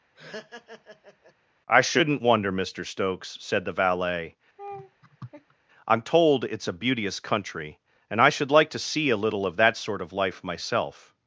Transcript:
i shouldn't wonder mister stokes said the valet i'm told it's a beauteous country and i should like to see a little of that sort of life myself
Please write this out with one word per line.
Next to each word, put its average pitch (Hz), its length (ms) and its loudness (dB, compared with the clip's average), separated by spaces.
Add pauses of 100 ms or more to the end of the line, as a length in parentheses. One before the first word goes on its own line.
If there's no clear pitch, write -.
(1700)
i 123 120 8
shouldn't 147 400 2
wonder 107 320 4
mister 92 320 -4
stokes - 560 -6
said 101 240 -2
the 98 80 -6
valet 90 640 -2 (1500)
i'm 113 160 2
told 156 400 4
it's 107 240 -6
a 104 60 -4
beauteous 110 480 -4
country 85 580 -6 (320)
and 107 100 -2
i 135 80 8
should 147 220 0
like 156 200 6
to 120 80 -8
see 151 300 -4
a 113 80 2
little 101 300 -2
of 87 80 -4
that 110 220 4
sort 98 240 -6
of 90 120 -10
life 95 300 -2
myself 87 720 -6 (120)